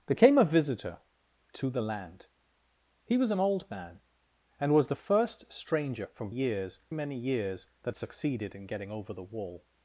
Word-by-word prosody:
There - - +2
came 260 +5 +10
a 260 - +9
visitor 155 - +1 0.5
to 135 - -2
the 125 -1 -2
land. 100 -5 -7 0.8
He 240 - +3
was 255 -3 +3
an 205 - +1
old 195 -1 +1
man, 90 -3 -11 0.6
and 145 +1 +2
was 150 -4 +7
the 140 - -1
first 220 +7 +1
stranger 140 -10 -2
for 110 -4 -9
years 100 -7 -3
many 145 -4 -4
years 115 -7 -3
that - - -4
succeeded 120 -10 -3
in 100 0 -13
getting 100 0 -7
over 105 -1 -8
the 95 -1 -11
wall. 90 -3 -10
125 Hz, 170 wpm, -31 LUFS, 100-155 Hz, 0.8 s, came